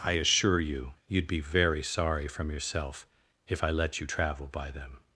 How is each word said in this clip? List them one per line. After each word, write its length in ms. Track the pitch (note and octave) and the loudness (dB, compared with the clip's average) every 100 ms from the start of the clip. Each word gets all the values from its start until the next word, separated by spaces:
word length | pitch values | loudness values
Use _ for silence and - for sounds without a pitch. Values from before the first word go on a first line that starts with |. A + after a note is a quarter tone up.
I 100 | F2 | 2
assure 460 | F2 D#2 - G#2 F2 | 2 4 4 4 4
you 340 | D#2 C2+ C2 - _ | 2 -4 -6 -14 _
you'd 200 | F#2+ D#2+ | 0 0
be 120 | D#2+ | -4
very 440 | C#2+ F2+ F2 D2+ | 2 4 4 2
sorry 440 | - - E2 D#2 D2 | -2 0 0 0 -4
from 240 | - D#2 | -4 -4
yourself 560 | D2+ - E2+ C#2+ C#2+ - _ _ _ - | -4 -4 -4 -4 -10 -18 _ _ _ -6
if 140 | F2 | -2
I 80 | D#2+ | 2
let 300 | D#2+ D#2+ - | 2 0 -2
you 60 | |
travel 440 | D2 - D#2 C#2+ C#2+ | -4 0 0 -2 -8
by 220 | D2+ C#2+ | -8 -8
them. 300 | C#2 C2+ C2+ _ | -10 -14 -18 _